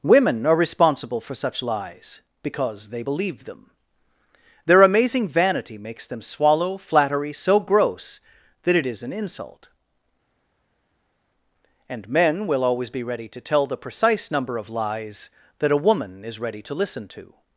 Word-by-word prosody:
Women 200 - +5
are 160 - +6
responsible 165 -3 +2
for - - -10
such - - -2
lies, - - -6 0.2
because 105 0 -5
they 120 +1 -8
believe 150 +9 -5
them. - - -17 0.9
Their 180 +3 +8
amazing 225 +4 +6
vanity 170 - 0
makes 110 +2 -5
them 115 - -10
swallow 155 - +2
flattery 150 -5 +1
so 195 +7 +4
gross 205 0 0 0.4
that 180 0 +3
it 155 -6 0
is 120 -3 -5
an - - -8
insult, 205 -3 -6 2.2
and 110 -4 -11
men 165 - +2
will 130 - 0
always 125 -1 -1
be 125 +1 -7
ready 120 -2 -8
to 125 - -14
tell 145 -1 +1
the - - -6
precise 225 -5 +2
number 130 -5 -3
of 110 0 -10
lies 110 -2 -4 0.3
that 150 -1 0
a 145 +3 +1
woman 105 - 0
is 115 -1 -8
ready 110 -3 -8
to 140 - -9
listen 170 - -1
to. - - -17
145 Hz, 155 wpm, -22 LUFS, 115-185 Hz, 2.2 s, Their